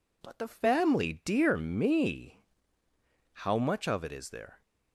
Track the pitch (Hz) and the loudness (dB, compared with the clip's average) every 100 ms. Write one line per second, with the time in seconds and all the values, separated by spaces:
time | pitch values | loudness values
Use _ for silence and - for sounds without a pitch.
0 | _ _ - - 226 - 220 277 349 214 | _ _ -20 -12 -12 0 2 4 4 4
1 | 85 80 - 226 320 107 80 92 262 320 | 0 -4 -2 2 2 2 -2 0 2 2
2 | 180 67 62 - _ _ _ _ _ _ | 0 -4 -12 -20 _ _ _ _ _ _
3 | _ _ _ - 98 110 127 208 - 101 | _ _ _ -8 -2 0 0 -2 -2 -4
4 | 80 69 - 58 55 - _ _ _ | -4 -10 -12 -14 -16 -20 _ _ _